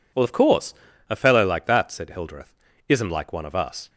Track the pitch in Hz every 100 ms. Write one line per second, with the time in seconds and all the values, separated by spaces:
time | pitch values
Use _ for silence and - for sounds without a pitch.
0 | _ - 120 - 294 92 - - _ _
1 | _ 110 135 120 95 82 - 120 - -
2 | 87 92 80 73 - _ _ _ _ 139
3 | 101 80 78 82 76 92 76 - -